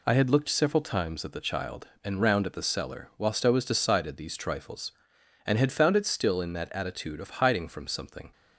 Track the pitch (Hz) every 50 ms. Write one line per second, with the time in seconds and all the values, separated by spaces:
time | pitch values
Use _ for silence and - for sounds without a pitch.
0 | _ 120 120 131 135 127 139 147 147 - - - - - - - - - - 98
1 | 85 80 82 - - - - - - - - 73 135 - - - - - _ _
2 | _ 101 98 95 110 110 101 101 98 92 - 82 80 - - - - - - -
3 | - - _ - 104 107 107 - - 123 123 131 - - 120 - - - 107 92
4 | 78 76 69 - 78 78 - - - 87 73 71 - - - - - - _ _
5 | _ _ _ _ _ _ _ _ _ - 104 110 135 131 - - 156 170 196 208
6 | 208 - - - - 107 90 90 87 87 87 85 85 - - 95 95 92 - -
7 | - 78 76 76 95 - - - 131 127 123 92 82 78 - 76 71 - - -
8 | 69 - - - - - _ _ _ _ _